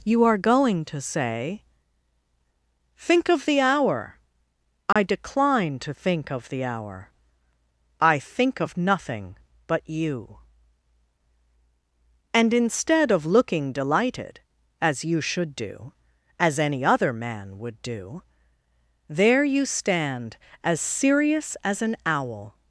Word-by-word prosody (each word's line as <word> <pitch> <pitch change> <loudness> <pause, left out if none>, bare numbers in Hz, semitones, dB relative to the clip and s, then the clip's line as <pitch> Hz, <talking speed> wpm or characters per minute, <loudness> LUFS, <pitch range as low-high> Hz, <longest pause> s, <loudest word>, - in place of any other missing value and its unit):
You 230 +2 +4
are 225 -2 +5
going 225 - +3
to 150 -2 -9
say, 125 - -4 1.4
Think 345 0 +2
of 330 -6 +3
the 295 -2 +3
hour! 265 0 +1 0.7
I 210 - +5
decline 205 - 0
to 145 +4 -8
think 165 0 -3
of 130 -4 -8
the 130 -1 -5
hour. 105 -6 -9 0.9
I 160 0 +6
think 255 - -2
of - - -4
nothing 160 - -2 0.3
but - - -2
you. 155 - -6 1.9
And 230 0 +5
instead 240 +6 +3
of 170 -6 +2
looking 170 - +2
delighted, 155 - -2 0.4
as 155 -4 0
you 165 -1 -1
should 155 0 -3
do, - - -11 0.5
as 165 -5 +3
any 145 -4 -1
other 250 - +3
man 110 -4 -10
would 115 -1 -11
do, 110 -7 -10 0.8
there 220 - +5
you 275 -1 +1
stand 140 - -2 0.3
as 165 -2 0
serious 295 +2 +1
as 200 +2 -2
an 225 0 -1
owl. 115 -9 -3
165 Hz, 120 wpm, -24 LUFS, -, 1.9 s, I